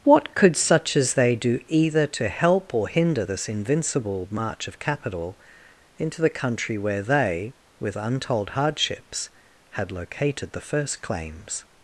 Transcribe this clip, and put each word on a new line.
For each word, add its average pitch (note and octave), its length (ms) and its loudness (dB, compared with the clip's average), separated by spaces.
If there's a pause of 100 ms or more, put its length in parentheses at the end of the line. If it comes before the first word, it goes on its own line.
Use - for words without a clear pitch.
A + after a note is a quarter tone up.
What D4 300 6
could F3+ 240 6
such - 400 2
as C3 160 2
they B2 220 4
do A#2 320 0
either D#3 400 2
to B2 200 -4
help F3+ 460 2
or G#2+ 140 0
hinder E3 360 2
this F#2+ 280 -4
invincible G#2 800 -2
march A2 360 -6
of - 140 -14
capital F#2+ 580 -6 (600)
into D#3+ 240 -4
the D#3+ 80 4
country A#2 480 -4
where G2+ 240 -2
they, A2 520 0 (260)
with G#2 180 -4
untold A2+ 520 -2
hardships, - 800 -4 (420)
had F#2+ 200 -4
located F#2+ 600 -4
the F2 80 -8
first - 400 -4
claims? D#2+ 640 -8 (180)